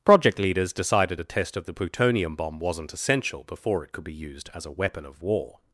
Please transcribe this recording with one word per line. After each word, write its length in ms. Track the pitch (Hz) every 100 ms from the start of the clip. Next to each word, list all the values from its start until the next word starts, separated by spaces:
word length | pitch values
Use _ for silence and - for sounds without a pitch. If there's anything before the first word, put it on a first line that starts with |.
Project 360 | - 202 135 104
leaders 340 | 98 90 92
decided 480 | - 92 107 90 87
a 60 | 82
test 320 | - 90 98
of 80 | 90
the 80 |
plutonium 600 | 82 92 - 123 117 82
bomb 240 | 78 80 78
wasn't 360 | 87 82 78
essential 500 | - - 135 - 69
before 400 | - 82 113 92
it 80 | 71
could 140 | - 82
be 80 |
used 360 | 78 76 71 -
as 120 | 85 78
a 60 |
weapon 320 | 73 95 -
of 180 | 71 71
war. 380 | 87 107 60 - _